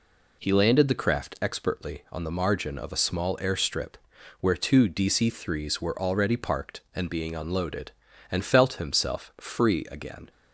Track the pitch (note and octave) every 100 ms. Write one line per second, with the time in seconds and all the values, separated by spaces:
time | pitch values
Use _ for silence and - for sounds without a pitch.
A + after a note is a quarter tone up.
0 | _ _ _ _ G2 G2 G#2 C3 C#3+ -
1 | - C#2+ - - - - - - D2+ -
2 | _ E2 D#2+ F2 F#2 G2+ F2+ C#2 A1+ -
3 | - F2 F2 - F#2+ F#2+ - - - -
4 | _ - - - F#2 F2 - C3 A2 E2
5 | F#2+ - A#2 - - D#2 D2+ - F2 -
6 | F#2 F#2+ G2+ A#2 - C#2+ - - _ -
7 | F2 E2 D#2+ D#2+ D#2+ F#2 F2 - - _
8 | _ - - F#2+ - C3 B2+ - D#2 -
9 | C2+ - - - - - A2+ E2 - D2
10 | C2+ - - _ _